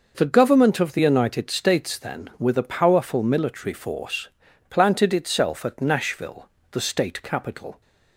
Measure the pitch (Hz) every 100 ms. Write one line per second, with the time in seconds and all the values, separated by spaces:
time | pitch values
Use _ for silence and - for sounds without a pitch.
0 | _ - 147 240 254 277 247 - 170 151
1 | 156 135 117 - - - 190 175 - -
2 | - - - - 123 123 - - 175 180
3 | - 131 113 147 147 - 101 85 - 73
4 | - - - _ _ _ _ - 196 196
5 | 202 180 - - 87 78 120 - 135 143
6 | - - - - - _ _ 123 - -
7 | 101 - - 139 - - 156 - _ _
8 | _